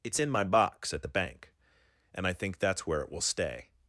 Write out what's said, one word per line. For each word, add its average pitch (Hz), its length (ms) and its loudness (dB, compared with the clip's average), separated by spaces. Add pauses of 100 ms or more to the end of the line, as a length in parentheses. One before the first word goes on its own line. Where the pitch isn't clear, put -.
It's - 160 -2
in 147 120 2
my 107 160 2
box 104 480 4
at - 100 -4
the - 60 -8
bank, - 480 -4 (580)
and 95 140 -4
I 92 60 0
think 95 260 -4
that's 95 260 0
where 78 160 0
it - 120 -8
will - 80 -8
stay. 64 500 -4 (180)